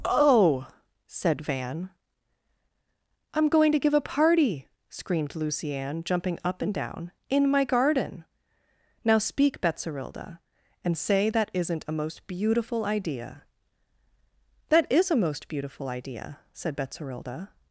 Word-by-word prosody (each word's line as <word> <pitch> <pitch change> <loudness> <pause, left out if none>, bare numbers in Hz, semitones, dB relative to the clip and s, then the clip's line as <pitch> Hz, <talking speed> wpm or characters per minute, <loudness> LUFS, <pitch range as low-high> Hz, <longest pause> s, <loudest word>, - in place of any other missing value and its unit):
"Oh!" 195 - +5 0.4
said - - -1
Van. 145 +5 -4 1.4
"'I'm 310 0 +3
going 310 0 +6
to 300 - +3
give 295 +1 +2
a 295 - +5
party,' 295 - +3 0.2
screamed 160 -5 -4
Lucy 150 -1 -3
Ann, 140 +4 -5
jumping 175 0 -2
up 180 +1 -3
and 205 - -1
down, 175 -2 -6 0.2
'in 280 +1 +4
my 280 0 +4
garden. 255 - +1 0.8
Now 220 -1 +5
speak, 275 +6 +1
Betserilda, 165 0 -4 0.4
and 170 -2 0
say 200 +5 +2
that 220 -1 0
isn't 175 -3 -2
a - - -5
most 155 +1 -5
beautiful 220 +4 -1
idea.' 185 - -4 1.3
"'That 325 -1 +6
is 355 +7 +4
a 320 - +4
most 160 -9 -1
beautiful 140 -2 -6
idea,' 125 +3 -8
said 160 -5 -5
Betserilda. 135 +4 -7
180 Hz, 130 wpm, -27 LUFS, 150-255 Hz, 1.4 s, going